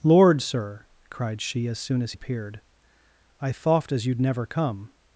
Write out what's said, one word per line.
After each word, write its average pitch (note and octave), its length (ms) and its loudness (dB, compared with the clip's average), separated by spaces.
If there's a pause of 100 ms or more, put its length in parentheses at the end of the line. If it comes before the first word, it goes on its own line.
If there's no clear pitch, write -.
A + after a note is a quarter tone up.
'Lord, E3 380 8
Sir,' G#2 440 -8 (240)
cried A2 320 -8
she A#2+ 260 -6
as A#2 120 -6
soon B2+ 220 -2
as A#2 120 -6
appeared, A2 500 -10 (800)
'I C3+ 120 -4
thoft D#3+ 400 0
as A#2 120 -2
you'd B2 160 -2
never B2 240 0
come! A2+ 460 -4 (240)